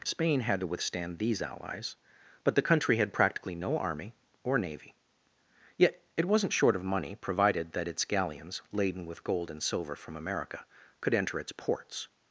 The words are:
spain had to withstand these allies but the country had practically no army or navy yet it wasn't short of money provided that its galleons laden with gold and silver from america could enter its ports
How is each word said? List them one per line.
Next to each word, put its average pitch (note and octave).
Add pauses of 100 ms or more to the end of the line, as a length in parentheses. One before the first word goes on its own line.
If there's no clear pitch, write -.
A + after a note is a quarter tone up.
spain D#3
had G#2+
to F2+
withstand F2
these G#2+
allies - (480)
but B2+
the C3+
country D3
had G#2
practically G2
no G2
army E2+ (280)
or C3
navy E2 (800)
yet - (160)
it E3
wasn't G#3
short A#2+
of F#2
money F#2+
provided F2+
that E2+
its -
galleons E2+ (120)
laden F#2+
with E2
gold F2
and D#2
silver D#2
from D#2+
america E2 (360)
could -
enter F#2
its -
ports - (220)